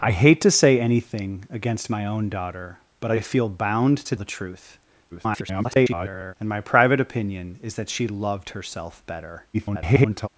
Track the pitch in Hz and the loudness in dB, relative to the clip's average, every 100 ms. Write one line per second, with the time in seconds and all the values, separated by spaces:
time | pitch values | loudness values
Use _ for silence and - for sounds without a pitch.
0 | 127 90 143 160 202 - 143 127 117 120 | 0 6 6 8 6 6 6 6 4 2
1 | - 110 98 95 - 113 120 110 - 107 | 0 -8 -6 -8 -10 -6 -4 -4 -4 -4
2 | 101 110 104 95 90 90 90 85 _ _ | -2 -2 -4 -4 -8 -10 -14 -18 _ _
3 | 113 113 - 131 113 92 104 110 131 143 | -2 -2 0 0 0 -2 -2 2 2 2
4 | - 107 101 - 92 92 - - _ _ | 0 -6 -6 -10 -10 -12 -20 -20 _ _
5 | _ 85 113 104 98 95 113 131 123 101 | _ -8 -6 -4 -4 -4 0 2 2 0
6 | 92 95 95 92 107 104 - 127 127 135 | -6 -10 -14 -8 -4 -4 2 4 6 4
7 | 127 123 101 95 90 90 113 104 104 - | 0 -2 -4 -4 -8 -10 -10 -8 -8 -4
8 | 117 101 104 101 - 101 - 92 85 - | -4 -4 -4 -4 -8 -14 -12 -12 -12 -14
9 | - 82 80 87 _ 110 - 101 82 127 | -12 -12 -12 -16 _ -6 -4 -4 2 4
10 | 117 104 107 | 4 0 -8